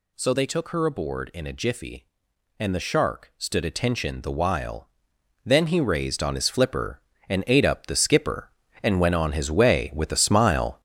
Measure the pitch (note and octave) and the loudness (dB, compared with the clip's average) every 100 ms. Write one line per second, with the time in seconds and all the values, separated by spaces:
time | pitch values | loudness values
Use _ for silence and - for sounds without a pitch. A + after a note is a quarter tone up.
0 | _ - - B2+ C3+ E3 - E3+ D#3+ C3 | _ -6 -2 0 -2 -4 -4 -2 -2 -2
1 | D2+ C2 C2 F2 D2 C2+ A#2 B2 B1+ A#1+ | -6 -6 -8 -8 -10 -4 -4 -4 -10 -14
2 | _ _ _ _ _ _ G#2+ F2+ - D#3 | _ _ _ _ _ _ -2 -2 0 0
3 | G#2+ - - _ - F2+ D#2 - B2 A#2+ | 0 -2 -18 _ -4 -2 -2 -2 -2 -2
4 | D2+ C2 D2+ C#2+ F2 E2+ A#1 A1 _ _ | -4 -6 -6 -2 0 -2 -4 -10 _ _
5 | _ _ _ _ - C#3+ E3 F3 A#2+ D#2 | _ _ _ _ 2 2 4 0 2 0
6 | C2+ - D2 C2+ - - B2+ C2+ G#1 - | -2 -2 -4 -2 -2 2 0 0 -6 -10
7 | _ _ - F#2+ - C3+ F2 C#2 - C#2+ | _ _ -4 -4 2 4 4 0 -4 -2
8 | - D#3 - - - _ _ - A#2+ F#2 | 2 2 2 -8 -10 _ _ -4 0 4
9 | F2 F2 D#2+ D2+ C#2+ D#2 A#2+ D2+ B1 D2 | 4 4 0 -2 0 4 4 4 0 -4
10 | D2+ D2+ - G#2 A2+ C#2 A#1 - | -2 0 4 4 4 2 -2 -6